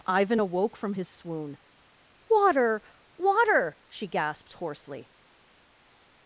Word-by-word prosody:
Ivan 200 +4 +3
awoke 200 +2 0
from 205 -2 -5
his 185 -3 -5
swoon. 155 -4 -8 0.7
"Water! 275 - +4 0.3
Water!" 420 +6 +3
she 215 - -8
gasped 150 -4 -4
hoarsely. - - -10
210 Hz, 95 wpm, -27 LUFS, -, 0.7 s, Water